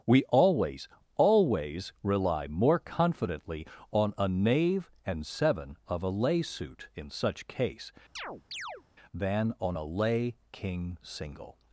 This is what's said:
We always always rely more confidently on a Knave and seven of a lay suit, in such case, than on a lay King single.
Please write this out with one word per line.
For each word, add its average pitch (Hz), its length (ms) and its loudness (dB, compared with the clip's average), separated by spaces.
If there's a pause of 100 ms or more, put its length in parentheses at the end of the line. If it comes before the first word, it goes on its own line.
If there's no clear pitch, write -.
We 127 240 6
always 123 580 4 (300)
always 113 840 2
rely 92 460 0
more 113 320 2
confidently 87 880 -2 (240)
on 107 260 4
a 98 100 2
Knave 139 640 2 (160)
and 80 180 -4
seven 80 520 -2 (120)
of 87 140 -2
a 95 80 0
lay 127 320 0
suit, - 540 -8
in 76 160 -10
such - 360 -4
case, - 440 -6 (1200)
than 104 480 0
on 87 160 -2
a 78 100 -4
lay 117 500 -2 (160)
King 87 520 -6
single. - 560 -14 (140)